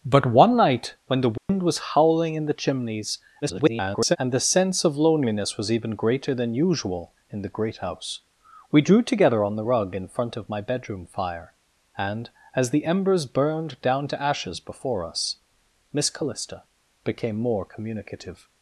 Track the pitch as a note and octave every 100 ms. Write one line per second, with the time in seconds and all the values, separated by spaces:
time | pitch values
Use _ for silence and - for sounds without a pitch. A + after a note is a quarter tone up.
0 | C3 C#3 B2+ A#2 G3 B3 F#3 A#2+ - -
1 | _ C3 B2+ G#2+ - F#3+ F3 D3+ - -
2 | D#3+ E3 E3 D#3 D3+ D3 - C3+ A#2+ A2
3 | G#2+ - _ _ D3 F2+ C#3 A2+ F#2+ G2+
4 | A#2 F3 B2+ B2 - F3+ F#3+ F#3 F3 C#3+
5 | D#3+ D#3+ B2 G#2+ G2 - G#2 A2+ A2+ G#2
6 | A2 C3 - B2 A#2+ A#2 F#3 E3 G2+ F2
7 | E2+ _ _ G#2+ F#2+ - A2 - F#2 E2
8 | - - _ _ _ - _ D3+ D3 G#3+
9 | A#3 G#3+ D#3+ A2+ G#2 G#2+ A2 B2 F#2+ F#2+
10 | F#2 - A#2+ A#2 G2+ G#2 G2+ B2 - G2
11 | F2 - F2+ E2+ E2 _ _ _ _ -
12 | G2 A2 A#2 _ - - B2 D3+ D3+ F#3+
13 | G3 F#3+ C3+ B2+ D3 D#3 D#3+ C#3 B2+ C3
14 | C#3+ D3 C#3+ - - E2+ - - C3+ G#2+
15 | E2 - - - _ _ _ _ _ C#3
16 | - - D3+ G#2+ - - _ _ _ _
17 | - G#2+ A#2+ G#2+ A#2+ G#2+ F2+ - A2 A2
18 | F#2+ G2+ - E2+ _ _